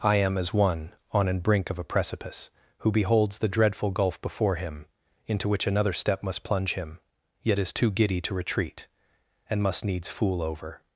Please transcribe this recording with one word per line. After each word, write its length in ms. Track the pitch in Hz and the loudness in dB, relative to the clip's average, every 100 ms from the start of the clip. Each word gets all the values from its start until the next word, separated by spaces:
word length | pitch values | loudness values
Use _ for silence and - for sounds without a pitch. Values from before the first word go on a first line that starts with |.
I 120 | 107 | 4
am 220 | 104 98 95 | 4 2 0
as 160 | 87 | 0
one 400 | 104 101 82 80 - _ | 2 2 2 -6 -16 _
on 160 | 104 95 | 0 2
an 120 | 92 | 2
brink 300 | 95 101 90 | 2 2 2
of 80 | 92 | -6
a 60 | |
precipice, 680 | 82 98 - 90 - - - _ _ _ | -2 0 0 -4 -6 -4 -6 _ _ _
who 120 | 110 | 0
beholds 460 | 107 95 113 107 - | 2 2 2 2 0
the 100 | 104 | -2
dreadful 440 | 107 110 - 101 | 2 2 2 -4
gulf 280 | 98 95 - | 0 0 -2
before 340 | 101 - 104 | -10 0 0
him, 320 | 82 82 76 76 _ _ _ - | 0 -4 -8 -16 _ _ _ -4
into 200 | 104 104 | -2 0
which 200 | 101 107 | 0 2
another 260 | 101 101 | 2 2
step 300 | 90 - 98 | 2 0 0
must 200 | 98 - | -2 -4
plunge 300 | - 98 92 | -2 0 0
him, 260 | - 78 82 _ _ _ _ | -4 -8 -12 _ _ _ _
yet 160 | 113 98 | -2 0
is 120 | 95 | 0
too 200 | - 117 | 2 0
giddy 280 | 98 107 90 | 2 2 2
to 120 | - | -2
retreat, 540 | 92 - - 82 - - _ _ _ _ _ _ | -6 -4 -4 -4 -8 -20 _ _ _ _ _ _
and 120 | 104 | -2
must 240 | 98 - | 0 0
needs 240 | 104 90 - | -2 -2 -4
fool 320 | - 101 90 | 0 0 0
over. 400 | 80 78 80 - _ | -4 -6 -12 -14 _